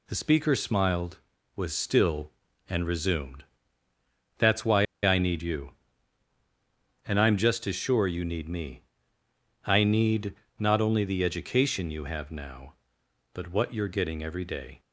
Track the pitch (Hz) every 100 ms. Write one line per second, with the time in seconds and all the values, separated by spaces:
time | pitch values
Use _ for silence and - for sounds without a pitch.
0 | _ 101 - 156 156 131 - 104 95 87
1 | 87 - _ _ _ - 87 - - 127
2 | 92 76 76 _ _ _ - 87 85 85
3 | 92 82 67 65 - _ _ _ _ _
4 | _ _ _ _ 110 110 113 101 104 _
5 | 98 92 90 85 85 78 67 _ _ _
6 | _ _ _ _ _ _ _ _ _ _
7 | - 101 113 101 117 - 101 87 - 123
8 | 98 85 87 82 78 87 73 62 _ _
9 | _ _ _ _ _ _ - 101 104 110
10 | 113 110 101 - _ _ 107 107 110 110
11 | 98 95 90 85 - 127 139 - 82 78
12 | 73 78 73 78 71 65 69 _ _ _
13 | _ _ _ - 87 92 120 113 101 95
14 | 82 80 78 87 87 76 64 69 _